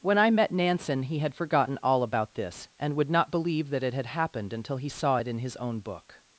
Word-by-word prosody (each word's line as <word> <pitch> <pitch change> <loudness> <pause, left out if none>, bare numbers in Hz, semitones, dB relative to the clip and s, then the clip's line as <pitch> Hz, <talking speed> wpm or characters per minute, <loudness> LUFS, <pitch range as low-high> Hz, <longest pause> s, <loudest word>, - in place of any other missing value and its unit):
When 205 +3 +4
I 215 +2 +8
met 220 -1 +5
Nansen 180 -7 +1
he 150 +4 -3
had 150 -3 -2
forgotten 140 -5 +2
all 130 0 +4
about 110 -2 -1
this, 85 -2 -8
and 145 +1 -2
would 150 +1 +1
not 170 0 +4
believe 165 -3 -1
that 135 -2 -2
it 130 -1 -1
had 135 -2 -3
happened 135 - -3
until 115 +5 -5
he 145 +3 -5
saw 135 -1 +1
it 120 0 -1
in 115 -1 -4
his 125 -1 -6
own 120 -2 -5
book. - - -13
140 Hz, 245 wpm, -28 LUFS, 125-165 Hz, -, I